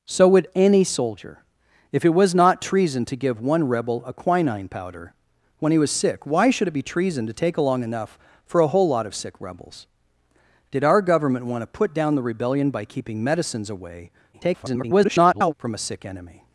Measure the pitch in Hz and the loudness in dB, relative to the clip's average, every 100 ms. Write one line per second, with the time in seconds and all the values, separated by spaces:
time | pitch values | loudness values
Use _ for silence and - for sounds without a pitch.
0 | - - 185 190 - 185 196 196 185 - | -10 4 6 6 2 2 4 4 2 -2
1 | 120 104 - - _ _ _ _ _ 143 | -4 -6 -16 -20 _ _ _ _ _ 0
2 | 170 165 196 180 180 175 - 190 180 131 | 2 4 4 6 4 4 -2 0 0 0
3 | 117 127 131 110 123 165 139 117 117 117 | -4 -4 -4 -4 -2 0 0 -2 -4 -6
4 | 127 - - 175 156 104 95 104 90 85 | -8 -6 -2 0 0 -4 -10 -12 -12 -16
5 | 85 _ _ _ _ _ 156 160 143 - | -20 _ _ _ _ _ 0 2 2 0
6 | 190 - 139 160 240 - 185 147 - 170 | -2 -4 -2 2 2 2 -2 -4 -4 -2
7 | 185 143 110 110 170 165 139 127 117 113 | -2 -2 -6 -2 -2 0 -2 -2 -4 -8
8 | 104 _ _ _ _ 175 156 190 180 120 | -10 _ _ _ _ 2 4 4 2 0
9 | 107 - 101 _ 95 87 - - - _ | -4 -8 -12 _ -14 -14 -18 -20 -20 _
10 | _ _ _ _ _ _ _ 139 143 202 | _ _ _ _ _ _ _ -2 2 2
11 | 180 165 147 127 123 120 113 - 214 156 | 4 2 2 -2 -4 -8 -8 -4 -4 -2
12 | 151 147 120 113 120 139 143 113 104 - | 0 0 -2 -4 -4 -2 -2 -4 -10 -12
13 | 120 107 120 165 156 113 104 98 87 87 | -8 -6 -2 -2 -4 -8 -8 -10 -14 -16
14 | 87 _ _ _ 170 180 - 123 117 185 | -20 _ _ _ -4 -4 -6 -6 0 2
15 | 202 - 175 104 175 147 123 104 - 107 | 2 4 4 4 -2 -2 -8 -8 -8 -10
16 | 101 92 87 85 _ | -10 -14 -16 -20 _